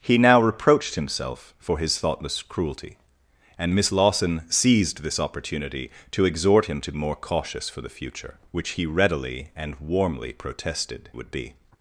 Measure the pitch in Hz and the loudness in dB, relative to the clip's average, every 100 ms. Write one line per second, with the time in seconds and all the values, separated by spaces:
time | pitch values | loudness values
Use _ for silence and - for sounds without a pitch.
0 | - 120 123 123 113 107 - 147 - - | 4 6 8 8 6 4 4 4 2 -6
1 | 71 - 65 62 - _ - 76 80 - | -6 -6 -8 -10 -16 _ -4 -2 -2 -2
2 | 80 71 73 - - - 80 69 - - | -2 -2 -6 -8 -6 -4 -4 -6 -14 -18
3 | _ _ _ _ _ - 87 95 98 95 | _ _ _ _ _ -6 0 2 2 4
4 | 101 101 87 82 - - 127 113 82 - | 4 4 -2 -2 -2 2 4 4 2 -4
5 | 73 - 76 - - 76 73 69 64 - | -6 -4 -6 -6 -8 -8 -6 -8 -12 -16
6 | - - 95 80 92 107 - 73 - 73 | -8 0 2 2 4 4 4 -6 -6 -6
7 | 76 73 - 82 - - - - 60 - | -6 -6 -4 -4 -4 -10 -10 -10 -14 -12
8 | 65 - - - _ 85 - - 82 82 | -12 -12 -16 -18 _ -6 -6 -6 -2 2
9 | 98 78 64 64 71 - 76 69 73 92 | 2 2 -6 -10 -12 -10 -10 -10 -2 0
10 | 92 65 62 - 65 - 80 76 - 60 | 0 -2 -10 -10 -12 -8 -8 -6 -8 -12
11 | - 60 60 69 57 _ _ _ | -14 -16 -10 -10 -10 _ _ _